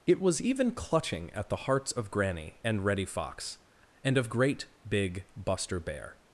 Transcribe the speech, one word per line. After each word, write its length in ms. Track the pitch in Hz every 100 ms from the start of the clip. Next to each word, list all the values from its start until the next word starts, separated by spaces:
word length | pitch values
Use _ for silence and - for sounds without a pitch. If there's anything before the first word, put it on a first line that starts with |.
| -
It 120 | 175
was 220 | 190 165
even 320 | 240 262 254
clutching 580 | - - 160 - 85 85
at 180 | - -
the 60 | 95 -
hearts 240 | 135 139
of 180 | - 104
Granny 480 | 101 98 87 76 -
and 200 | 113 107
Reddy 220 | 98 101
Fox 540 | 92 92 73 - - - _ _ _ _
and 140 | 135 131
of 140 | 113
great, 360 | 117 131 131 - _ 101
big 380 | 104 98 92 - -
Buster 420 | 98 95 - 90
Bear. 380 | 85 71 50 - _